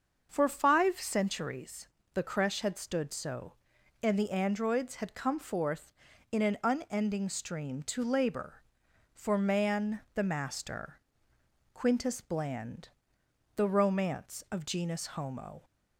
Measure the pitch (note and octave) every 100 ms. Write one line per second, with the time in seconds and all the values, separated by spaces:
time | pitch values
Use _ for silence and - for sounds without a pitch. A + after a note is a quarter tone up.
0 | _ _ _ - C#4+ - C#4+ D4+ F#4+ F4
1 | - G#3+ G3 - D3 C3 - - - _
2 | _ - E3+ - G3 - G#3 F3+ - F3
3 | D3 - D#3 B2 - _ _ _ _ _
4 | A3 G3+ G#3 F#3+ F#3+ G#3 A3 A#3+ B3+ -
5 | G#3 - C4 D4+ - F#3+ D3 D#3+ - _
6 | - - _ A3 G#3+ G3+ A3+ C#4 - G#3
7 | G#3+ G3+ G3 - - E3 C#3+ C3 D3+ -
8 | A#3+ C4 B3+ B2+ - - _ _ _ _
9 | _ - - G3+ G3 G3+ G#3 G#3 G#3+ G#3+
10 | - - G3 D3 C3+ - - D#2+ - -
11 | _ _ _ _ _ _ _ - B3 B3
12 | B3+ - _ D#3+ D3 B2 A2+ - - _
13 | _ _ _ _ _ - G3+ G3+ G3+ F#3+
14 | F#3 C#3 - - - G3 D3+ F3+ E3+ E3
15 | - - C3+ B2+ - G2+ _ _ _